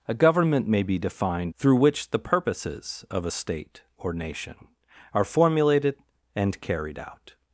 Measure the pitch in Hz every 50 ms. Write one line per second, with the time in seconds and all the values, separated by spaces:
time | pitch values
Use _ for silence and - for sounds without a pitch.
0 | _ - - 113 160 160 165 175 170 160 151 135 - 110 107 101 98 95 95 85
1 | 92 92 - - 101 92 87 87 87 85 80 - - 135 131 123 135 147 147 -
2 | - _ - 110 - - - 180 - - 90 - - 82 71 - - - - -
3 | - _ - 95 85 85 - - - - 85 76 - _ _ - _ _ _ _
4 | - 90 85 82 82 80 - - - - - _ - _ _ _ _ _ _ -
5 | - - - 104 101 - - 156 165 165 160 156 151 147 147 147 143 143 139 _
6 | _ _ _ _ _ _ _ 104 101 98 95 - - - 90 80 78 76 73 -
7 | - - - _ _ - _ _ _ _